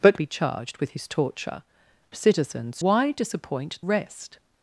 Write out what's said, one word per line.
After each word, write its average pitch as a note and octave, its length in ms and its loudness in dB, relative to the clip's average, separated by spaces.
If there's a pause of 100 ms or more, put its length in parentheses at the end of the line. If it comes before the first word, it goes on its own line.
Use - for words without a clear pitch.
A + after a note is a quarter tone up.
But G3+ 180 8
be D3+ 100 -2
charged - 520 -6
with C#3+ 120 -4
his - 160 -10
torture, - 560 -4 (520)
citizens B2+ 680 0
why A3 320 2
disappoint D#3 720 -6
rest? - 560 -4 (240)